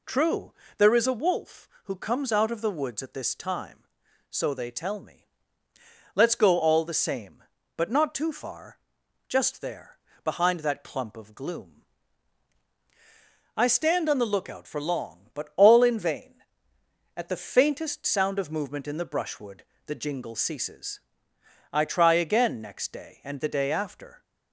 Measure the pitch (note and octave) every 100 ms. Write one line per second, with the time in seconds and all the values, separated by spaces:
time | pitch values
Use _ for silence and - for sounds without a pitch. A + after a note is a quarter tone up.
0 | - B3+ E4 F3+ F#2 _ - - G#3 A#3+
1 | A#3+ A3+ D#4+ C#4 - - _ _ - F#3+
2 | - C4 C4 G#3+ A3 A3+ A3 E3+ C3 A2+
3 | C3+ C3+ B2 - F#3 F3 F2+ - _ _
4 | _ _ _ - D#3 C3 B2 - F#3 G#3
5 | G2+ C#2 _ _ _ _ _ _ - _
6 | _ F#3+ A3+ - G3+ F3 D#3+ D#3+ D#3+ D#3
7 | - C3 G2 C#2+ _ _ _ - F3 B3+
8 | D#4 - D#4+ C#4 G#2 E2 G2 - _ _
9 | _ _ _ C4 - - C3 G2 - _
10 | _ _ D#3 - F3+ F3 D3 C#3+ - C#3
11 | A2+ A2+ G#2+ G#2+ C#3+ D#3+ F2+ C#2+ _ _
12 | _ _ _ _ _ _ _ _ _ _
13 | _ - _ _ _ - A#3+ - D#4+ F4+
14 | D#4+ C#4 A3+ G3+ F3 F#2+ - D3 D#3 E3
15 | G#2 F2 G2 - - - G3+ A#3+ B3 A3+
16 | E3 C3 E2+ _ _ _ _ _ _ _
17 | _ - E3+ F3+ - B3 D4 C#4+ D#4+ -
18 | - G3+ F#3+ G3 D3+ D#3 C#3 C#3+ C#3+ D3+
19 | E3 C#3+ G#2+ - G#2 F#2+ _ _ - C#3+
20 | D3 C3+ A#2 A2+ - D3 - C#2 - -
21 | _ _ _ _ _ _ _ D3+ D#3 -
22 | E3 E3+ D#3+ A3+ B3 A#2+ G#2+ - - A2
23 | E2+ - C3+ C#3+ D3+ C#3+ C#3 D#3+ G3+ -
24 | D#2+ - _ _ _